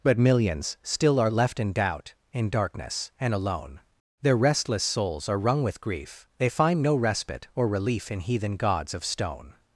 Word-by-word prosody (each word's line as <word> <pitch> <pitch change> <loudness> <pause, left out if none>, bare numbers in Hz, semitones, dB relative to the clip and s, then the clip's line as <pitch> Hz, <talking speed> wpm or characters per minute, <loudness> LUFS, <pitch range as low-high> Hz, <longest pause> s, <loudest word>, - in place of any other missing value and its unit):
But 130 -4 +5
millions 115 - +3
still 145 -4 +3
are 110 -1 +4
left 120 +4 +1
in 105 -4 -1
doubt, - - -2 0.2
In 115 -3 -2
darkness - - -3
and 120 -4 0
alone; 95 -4 -5 0.4
Their 135 -3 +6
restless 125 - +2
souls - - -1
are 100 - +1
wrung 120 +8 +2
with 100 -11 -2
grief, - - -8
They 125 - +3
find 155 +5 +3
no 150 +1 +4
respite 115 -6 -2
or 125 -2 +1
relief 105 +1 -2
In 100 -4 -5
heathen 105 -2 -2
gods - - -1
of - - -7
stone. - - -4
115 Hz, 180 wpm, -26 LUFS, 100-130 Hz, 0.4 s, Their